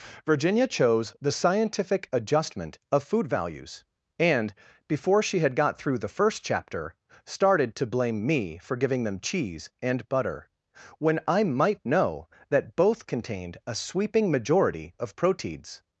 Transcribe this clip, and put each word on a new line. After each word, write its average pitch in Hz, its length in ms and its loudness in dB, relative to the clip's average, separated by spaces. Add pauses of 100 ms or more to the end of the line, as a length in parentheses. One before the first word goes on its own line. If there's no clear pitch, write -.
(240)
Virginia 170 400 2
chose 117 560 2
"The 139 100 0
Scientific 196 800 0
Adjustment 113 680 -2 (120)
of 143 120 2
Food 214 240 -2
Values"; 85 560 -6 (340)
and, 131 340 2 (360)
before 185 340 2
she 202 200 -2
had 135 140 2
got 147 220 2
through 135 220 -2
the 107 80 -4
first 208 340 0
chapter, - 540 -4 (280)
started 170 520 2
to 139 100 -2
blame 113 400 -2
me 113 320 0
for 131 180 -6
giving 127 280 0
them 98 160 -4
cheese 95 500 -6 (100)
and 127 300 -4
butter, 107 400 -4 (480)
when 160 300 2
I 185 160 2
might 165 420 0
know 117 420 0 (220)
that 131 260 0
both 208 300 2
contained 95 600 -6
a 117 80 -6
sweeping 208 560 0
majority 117 680 0
of - 180 -8
proteids. 139 680 -4 (160)